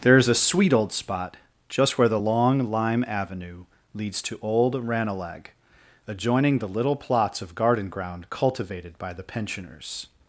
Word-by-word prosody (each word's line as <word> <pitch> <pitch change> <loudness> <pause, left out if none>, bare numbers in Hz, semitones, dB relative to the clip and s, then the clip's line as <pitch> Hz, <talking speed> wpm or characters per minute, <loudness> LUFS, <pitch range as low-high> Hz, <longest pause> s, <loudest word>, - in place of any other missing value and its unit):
There 125 +1 +9
is 125 -2 +6
a 120 - +6
sweet 180 +11 +5
old 105 -5 +3
spot 90 -1 -5 0.3
just 135 +1 +2
where 120 -2 +7
the 110 -1 +1
long 120 +3 +2
Lime 115 +2 +1
avenue 90 -4 -7 0.3
leads 105 -2 -5
to - - -6
old 115 +4 +2
Ranelagh, 100 -7 -4 0.6
adjoining 125 +6 +2
the 105 - -6
little 120 +9 0
plots 125 -3 0
of 90 -3 -12
garden 110 -3 +1
ground 90 0 -9
cultivated 100 -10 -3
by 90 0 -8
the 95 +2 -13
pensioners. 105 -5 -8
110 Hz, 160 wpm, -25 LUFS, 95-120 Hz, 0.6 s, There